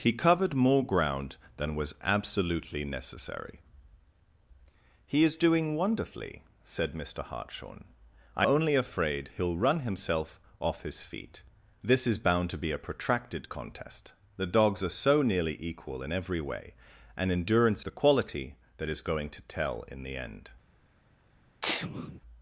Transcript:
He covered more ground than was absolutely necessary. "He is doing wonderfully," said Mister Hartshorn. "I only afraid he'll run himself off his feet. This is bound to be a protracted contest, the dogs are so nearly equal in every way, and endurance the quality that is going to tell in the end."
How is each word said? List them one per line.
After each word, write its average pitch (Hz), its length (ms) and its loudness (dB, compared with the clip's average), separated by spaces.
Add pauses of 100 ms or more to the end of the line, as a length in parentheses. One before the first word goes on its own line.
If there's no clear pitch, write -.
He 117 120 4
covered 170 420 4
more 131 280 6
ground 71 520 0 (220)
than 76 180 -2
was 76 260 -2
absolutely 87 840 -2
necessary. 62 760 -8 (1400)
"He 151 180 4
is 160 120 4
doing 160 400 2
wonderfully," 156 680 -4 (220)
said 78 320 -4
Mister 76 260 -6
Hartshorn. 52 640 -10 (500)
"I 101 120 4
only 147 300 4
afraid 78 600 0
he'll 87 200 0
run 131 300 0
himself 82 540 -2 (180)
off 80 240 -2
his 76 200 -6
feet. - 420 -14 (400)
This 123 200 4
is 107 140 2
bound 87 320 2
to - 80 -4
be 76 140 -2
a 71 120 -6
protracted - 640 -4
contest, - 640 -12 (220)
the 92 180 -4
dogs 107 300 4
are 87 140 0
so 143 260 4
nearly 87 380 2
equal 69 420 -6
in 71 80 -6
every 90 300 -2
way, 64 340 -8 (400)
and 92 160 0
endurance 104 540 4
the - 180 -8
quality 104 580 2 (200)
that 78 140 -4
is 76 100 -2
going 76 300 -2
to - 100 -14
tell 67 440 -6
in 67 180 -12
the 65 140 -8
end." 53 340 -12 (1900)